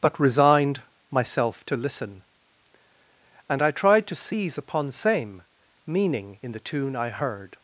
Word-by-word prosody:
but 170 - +2
resigned 140 0 +5 0.3
Myself 125 -2 -1
to 140 - -2
listen, 115 -7 -6 1.3
and 140 +1 -1
I 150 0 +4
tried 200 +6 +5
to - - -7
seize 195 -9 -4
Upon 145 -1 -4
same 125 - -1 0.4
meaning 150 - -2
in 125 - -9
the 110 - -10
tune 135 +2 -4
I 120 0 -3
heard. 105 -7 -6
140 Hz, 140 wpm, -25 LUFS, 115-155 Hz, 1.3 s, resigned